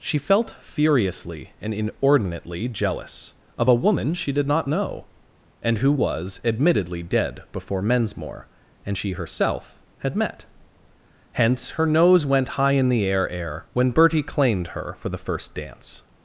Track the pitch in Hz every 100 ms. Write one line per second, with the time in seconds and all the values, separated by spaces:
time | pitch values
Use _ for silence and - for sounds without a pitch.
0 | - 147 - 202 233 - - - 151 143
1 | 95 - 87 80 65 _ 110 107 107 -
2 | 135 143 95 85 82 87 123 110 98 71
3 | 55 - - - _ - 120 120 170 156
4 | 113 175 - 135 139 151 - 165 196 52
5 | - _ _ _ _ _ 117 110 139 143
6 | 92 73 92 - 117 113 160 120 87 87
7 | 87 117 82 62 - 92 - 98 101 123
8 | 110 - 76 52 - _ _ _ - 98
9 | 101 90 85 - 175 69 - - _ _
10 | 135 175 226 - - - - _ _ _
11 | _ _ _ - 117 127 - - 160 156
12 | 175 180 147 135 127 - 139 139 127 123
13 | 98 95 92 87 82 78 - 123 127 120
14 | 165 160 143 - 131 98 85 80 80 -
15 | 101 90 - 82 - - 71 - - -
16 | _ _